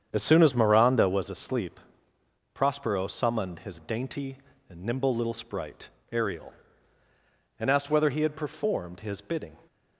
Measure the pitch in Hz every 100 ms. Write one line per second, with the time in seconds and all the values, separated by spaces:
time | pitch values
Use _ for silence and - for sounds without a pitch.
0 | _ 107 - 160 156 123 107 107 123 127
1 | 95 95 92 92 - 131 90 - - _
2 | _ _ _ _ _ - 143 - 113 98
3 | 95 - 117 117 92 85 104 85 - 113
4 | 131 - 135 135 _ _ _ 85 101 127
5 | 135 117 117 113 - 95 76 - - _
6 | _ 117 107 82 67 - _ _ _ _
7 | _ _ _ _ _ _ 117 139 - 151
8 | 151 139 151 - 151 - 214 139 87 87
9 | 107 101 - 165 80 76 _ _ _